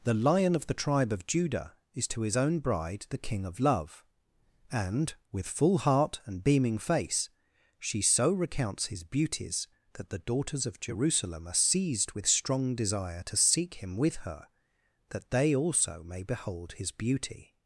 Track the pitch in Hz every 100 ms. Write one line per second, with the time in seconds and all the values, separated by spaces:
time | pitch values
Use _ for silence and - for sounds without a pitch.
0 | 120 110 127 185 185 165 - 131 - 143
1 | 120 104 - 165 175 107 82 _ _ -
2 | - 117 110 120 143 170 135 90 82 101
3 | - 135 - 101 95 90 143 110 76 -
4 | _ _ _ _ _ _ _ 123 92 117
5 | 156 - _ 101 - - 156 185 147 135
6 | 151 - - 92 139 143 123 110 - 165
7 | 80 - - _ _ _ _ _ - 107
8 | - - 135 190 170 - 113 92 - 92
9 | 82 135 156 - - - - _ _ -
10 | 95 98 - 123 139 139 120 - - 110
11 | 156 - 92 82 85 - - 185 185 107
12 | - 104 98 - - 135 127 120 104 104
13 | 90 85 - - - - 175 - 92 95
14 | 156 - - 78 - _ _ _ _ _
15 | _ 101 _ 123 151 135 165 - - 82
16 | 82 90 95 123 - 87 87 - 95 -
17 | 113 135 - - - _